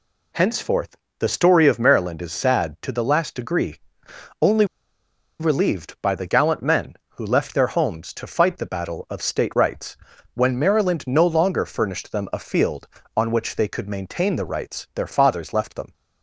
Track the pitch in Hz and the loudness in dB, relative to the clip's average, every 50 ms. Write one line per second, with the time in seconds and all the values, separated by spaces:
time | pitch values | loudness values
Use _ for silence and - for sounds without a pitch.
0 | _ _ _ _ _ _ _ - 175 220 226 - - - 101 87 76 - - _ | _ _ _ _ _ _ _ 2 2 2 2 -4 -2 0 0 0 0 -4 -14 _
1 | _ _ _ _ - 110 - - - 180 180 165 156 143 117 110 117 131 139 104 | _ _ _ _ -4 -4 0 4 4 6 6 8 6 6 4 4 4 4 4 4
2 | 90 90 85 82 87 82 - - - 127 127 107 87 80 78 _ - - 117 123 | 2 -2 -6 -6 -8 -8 -8 -2 0 2 2 2 0 -2 -6 _ -10 -6 -4 -2
3 | 113 123 147 165 156 - _ - 120 - 170 175 113 80 147 _ _ _ _ _ | 0 0 0 0 -2 -4 _ -10 -6 -2 -2 -2 -2 -2 -6 _ _ _ _ _
4 | _ - - - - - - _ - 190 220 220 214 190 _ _ _ _ _ _ | _ -20 -20 -20 -20 -20 -2 _ 2 4 4 4 2 2 _ _ _ _ _ _
5 | _ _ _ _ _ _ _ - 156 165 139 143 202 175 107 90 82 - - _ | _ _ _ _ _ _ _ -2 0 0 2 2 2 0 0 -2 -6 -14 -14 _
6 | - 101 98 85 92 90 - 123 147 160 156 - - 143 160 123 78 67 - _ | 0 0 0 0 -2 2 2 2 4 2 0 -2 0 0 0 0 0 -6 -14 _
7 | _ _ _ - 113 98 113 139 - - - 139 127 120 - 170 156 113 85 80 | _ _ _ -10 -4 0 0 0 0 0 0 0 0 2 2 0 0 0 -2 -6
8 | - - - - - - - - 170 185 - - 110 90 - 87 87 87 85 82 | -12 -14 -14 -14 -14 -8 0 2 2 2 2 -4 -8 -6 -4 -6 -4 -6 -6 -8
9 | - _ 101 98 - - - - 120 - - 120 110 78 62 - - - - _ | -8 _ -10 -8 -6 -4 -2 -2 -2 0 2 0 0 0 0 -8 -16 -18 -18 _
10 | - _ - - _ _ _ 117 123 131 127 123 143 185 208 220 202 180 175 147 | -20 _ -20 -20 _ _ _ 0 0 0 2 0 0 2 2 2 0 0 -2 -2
11 | - 131 127 147 175 175 156 160 175 196 160 113 87 - - - 113 98 90 - | -4 0 2 4 4 4 4 2 2 2 0 -2 -4 -2 -2 -2 -2 -2 -2 -8
12 | - - - 104 101 - - 98 - - - 180 120 85 76 71 - _ _ - | -10 -6 -4 -4 -4 -4 -6 -8 -6 -2 0 2 2 2 0 -6 -12 _ _ -20
13 | _ _ _ 110 113 113 113 113 110 - - - 110 101 - - 101 101 101 98 | _ _ _ -2 -2 0 0 -2 -2 -2 -2 -2 -2 -2 -2 -8 -6 -4 -6 -6
14 | 98 - - - 180 208 180 110 92 78 - 78 - - - - - _ _ 113 | -6 -8 -4 -2 -2 0 0 -2 -4 -4 -4 -6 -6 -8 -12 -14 -14 _ _ -6
15 | 92 160 - - 135 135 - - - - - 107 107 - - - - - _ _ | -6 -2 2 4 4 4 4 0 -8 -2 -2 -2 -2 -2 -10 -12 -12 -12 _ _
16 | _ _ _ _ | _ _ _ _